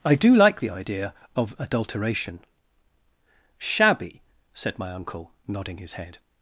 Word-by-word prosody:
I 150 -3 +5
do 235 - +7
like 205 - +7
the 115 - -3
idea 100 +1 -7 0.2
of 120 -2 -2
adulteration.'" 110 -5 -4 1.2
"Shabby," - - +2 0.3
said - - -5
my 90 -1 -8
uncle, 85 -2 -12 0.2
nodding 95 -3 -8
his 90 - -8
head. 85 -3 -13
100 Hz, 130 wpm, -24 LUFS, 90-120 Hz, 1.2 s, do